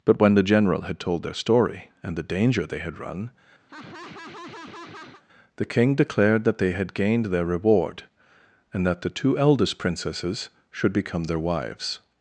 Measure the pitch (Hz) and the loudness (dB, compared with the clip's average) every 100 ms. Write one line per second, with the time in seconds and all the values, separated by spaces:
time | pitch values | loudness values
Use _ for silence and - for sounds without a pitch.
0 | - 107 104 101 95 107 101 82 - 90 | 2 4 6 6 6 4 4 2 -2 -6
1 | - 85 78 - - 120 101 95 - _ | -2 -2 -4 -6 2 4 4 -2 -16 _
2 | 101 85 78 87 120 110 80 78 82 80 | -8 -8 -4 0 2 2 -2 -6 -8 -10
3 | - 82 117 _ _ _ _ 294 - 320 | -12 -10 -12 _ _ _ _ -20 -18 -18
4 | 370 392 330 - 339 349 330 - 339 - | -16 -16 -16 -16 -16 -18 -18 -18 -18 -18
5 | - - _ _ _ - 110 - 123 139 | -20 -20 _ _ _ -8 -2 2 2 2
6 | 143 - 104 110 110 104 92 92 90 - | 0 2 4 4 2 0 -2 0 -4 -2
7 | 101 117 107 90 85 87 107 104 80 - | 0 0 0 -2 0 0 4 4 2 -6
8 | - _ _ _ _ _ _ 101 90 87 | -20 _ _ _ _ _ _ -2 0 0
9 | 87 - 135 139 143 135 95 - 90 85 | -4 -2 -2 2 4 4 2 0 -4 -4
10 | - 78 87 101 - _ _ - 107 101 | -6 -6 -6 -6 -10 _ _ -2 0 0
11 | - 87 80 82 85 82 58 - - - | -2 -6 -2 -2 -2 -4 -6 -10 -10 -10
12 | _ _ | _ _